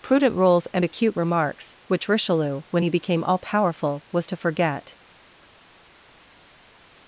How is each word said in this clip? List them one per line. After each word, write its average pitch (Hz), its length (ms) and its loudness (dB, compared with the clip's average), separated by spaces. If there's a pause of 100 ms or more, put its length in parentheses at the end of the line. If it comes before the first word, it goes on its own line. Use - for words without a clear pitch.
Prudent 269 340 2
rules 180 320 4
and 180 160 -2
acute 202 360 0
remarks, 170 580 -2 (140)
which 180 180 -2
Richelieu, 160 640 0
when 175 140 2
he 175 60 2
became 165 340 0
all 185 160 0
powerful, 160 720 -2
was 170 160 -2
to 175 120 -6
forget. 160 600 -4 (2000)